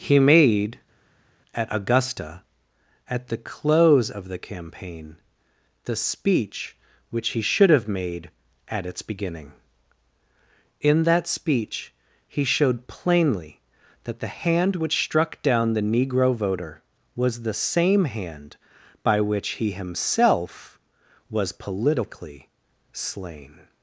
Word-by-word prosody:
He 140 - +5
made, 135 -7 +6 0.7
at 115 -1 -2
Augusta, 110 -5 -1 0.7
at 125 0 -4
the 115 - -3
close 150 0 +4
of 100 -3 -10
the 95 -1 -7
campaign, 85 -3 -12 0.7
the - - -3
speech - - -1 0.3
which 115 0 -2
he 115 - -3
should 195 - +5
have 130 -9 +5
made 90 -4 -5 0.4
at 105 -4 -4
its 90 - -7
beginning. 85 -9 -8 1.3
In 150 +2 +4
that 165 +1 +3
speech 125 -9 -2 0.4
he 145 - -2
showed 125 -2 +2
plainly 140 - 0 0.4
that - - -8
the - - -7
hand 175 +3 +1
which 160 -2 0
struck 160 +1 0
down 115 -5 +2
the 110 - 0
negro 130 +3 +2
voter 95 -7 -4 0.3
was 120 -1 -1
the 110 -2 -3
same 185 - +3
hand 85 - -8 0.5
by 105 -1 +3
which 105 -1 -2
he 110 -3 -1
himself 95 - 0 0.5
was 100 -4 -1
politically 95 - -4 0.4
slain. 80 -4 -9
110 Hz, 115 wpm, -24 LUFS, 95-140 Hz, 1.3 s, made